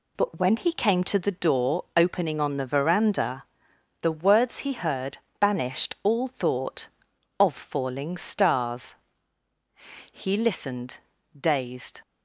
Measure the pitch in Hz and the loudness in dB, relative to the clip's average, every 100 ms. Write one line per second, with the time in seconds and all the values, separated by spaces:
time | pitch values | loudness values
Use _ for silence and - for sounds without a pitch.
0 | _ - - 160 180 226 339 - - 180 | _ -4 -4 0 2 2 0 0 2 2
1 | 180 196 202 180 170 131 127 160 - - | 2 2 0 2 2 4 2 0 0 2
2 | 175 - 165 151 147 139 131 143 143 190 | 2 2 -2 0 -2 -2 0 2 4 4
3 | 220 185 120 131 - _ _ _ _ _ | 2 2 -2 -4 -14 _ _ _ _ _
4 | 165 156 180 214 240 - 277 254 165 131 | -2 0 4 4 4 -4 -6 -4 -2 -2
5 | 135 - _ _ 208 202 127 131 - - | -6 -10 _ _ 0 2 -2 -4 -6 -2
6 | 202 233 254 - 165 127 131 - - _ | -2 0 -2 -2 -2 0 -4 -8 -14 _
7 | _ _ _ _ 190 - - 147 127 127 | _ _ _ _ 0 0 -6 -4 -2 -4
8 | 151 180 - - 185 131 120 123 - - | -6 -8 -8 0 2 2 -2 -6 -10 -14
9 | _ _ _ _ _ _ _ _ - - | _ _ _ _ _ _ _ _ -20 -20
10 | - - 190 202 226 - 139 123 123 - | -20 -8 -2 0 0 -2 -6 -8 -10 -14
11 | _ _ _ 143 165 143 123 127 - - | _ _ _ -4 0 0 -2 -10 -10 -12
12 | _ _ | _ _